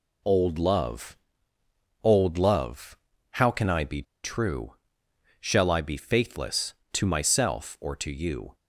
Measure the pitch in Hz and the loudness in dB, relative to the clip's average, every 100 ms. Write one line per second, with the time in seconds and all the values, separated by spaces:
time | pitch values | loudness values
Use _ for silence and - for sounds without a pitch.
0 | _ _ 104 98 90 80 87 98 60 57 | _ _ 2 4 2 2 2 2 -2 -8
1 | - - _ _ _ _ _ _ _ _ | -14 -20 _ _ _ _ _ _ _ _
2 | 113 104 92 82 95 95 60 - - - | 4 6 4 4 2 2 -2 -8 -18 -20
3 | _ _ _ - 123 - 98 85 73 71 | _ _ _ 0 0 2 0 0 -2 -6
4 | - _ - - 110 67 55 _ _ _ | -10 _ -10 -4 -4 -4 -8 _ _ _
5 | _ _ _ _ - 107 92 82 78 71 | _ _ _ _ 0 2 4 2 -2 -8
6 | - 117 120 - 65 - - _ _ - | 0 0 0 -6 -6 -6 -8 _ _ -2
7 | 95 80 73 - 113 57 - - 73 69 | 0 0 0 2 0 -2 -10 -10 -10 -8
8 | 78 69 85 65 50 _ | -8 -6 -4 -6 -10 _